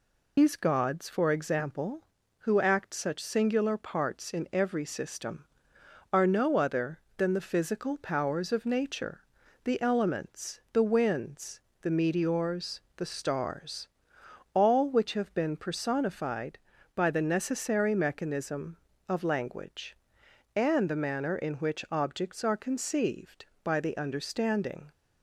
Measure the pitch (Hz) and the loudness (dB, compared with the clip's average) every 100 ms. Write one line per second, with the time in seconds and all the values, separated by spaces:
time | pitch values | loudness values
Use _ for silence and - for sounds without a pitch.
0 | _ _ _ - 294 - 170 135 127 156 | _ _ _ 4 4 4 0 2 0 -4
1 | - - 160 156 151 156 151 143 165 311 | -6 0 2 2 0 -2 -2 -4 -6 -6
2 | _ _ _ _ - 202 190 196 - - | _ _ _ _ 2 4 4 2 -2 -6
3 | 185 151 - 220 220 220 214 214 - 170 | -4 -4 -2 2 2 2 0 -2 -4 -2
4 | 143 - - 175 - 185 190 170 147 - | -2 -4 -8 -6 -2 0 0 -2 -6 -6
5 | - - 117 113 - _ _ _ - - | -8 -6 -8 -10 -16 _ _ _ -20 -20
6 | _ 190 185 196 277 262 143 127 123 160 | _ 4 6 4 2 2 2 0 -2 -8
7 | _ - 190 190 - 175 165 214 262 285 | _ -2 0 0 0 0 0 -4 -4 -6
8 | - 151 147 156 180 233 240 247 277 - | -2 0 0 -2 -2 -2 0 -2 -2 -4
9 | - - _ _ _ _ - - 240 240 | -8 -8 _ _ _ _ -2 0 2 2
10 | 196 117 - - - - _ 226 220 226 | 2 0 -6 -12 -12 -14 _ 2 4 4
11 | 233 151 113 143 - - _ _ 170 160 | 4 2 -4 -12 -16 -16 _ _ 0 2
12 | 165 170 165 170 170 175 - - _ - | 4 2 2 2 0 -4 -6 -10 _ -10
13 | 175 - - 135 101 - 151 - - _ | -8 -4 -2 0 -2 -6 -12 -14 -14 _
14 | _ - - - _ 185 214 247 277 254 | _ -20 -20 -20 _ 4 6 6 4 2
15 | 214 214 196 - 160 156 - 165 - 262 | 2 -4 -2 -2 -2 -2 -6 -6 -2 0
16 | 247 - 147 113 127 - _ _ _ - | 0 -2 -4 -4 -6 -12 _ _ _ 0
17 | 175 160 156 175 - 269 - 214 208 208 | 2 2 2 0 0 -4 0 2 2 2
18 | 151 - 160 143 - 143 160 165 _ _ | 0 0 -4 -4 -4 -8 -8 -14 _ _
19 | - 180 170 143 123 - 50 - - - | -6 -2 0 0 -2 -8 -12 -14 -16 -18
20 | _ _ - - _ 208 254 320 180 151 | _ _ -20 -20 _ 0 2 2 2 0
21 | 143 139 143 165 156 143 156 156 - 160 | -2 -2 -2 -2 -4 -2 -2 -2 -4 -2
22 | 143 - 185 - 226 214 254 262 - 302 | -2 -2 -6 -2 -2 -2 -2 -4 -2 0
23 | 196 - - _ - _ - 156 160 - | 0 -2 -14 _ -20 _ -2 0 0 -4
24 | 143 139 - - 226 214 185 - 147 _ | -4 -4 -6 -2 0 0 -2 -8 -16 _
25 | _ _ | _ _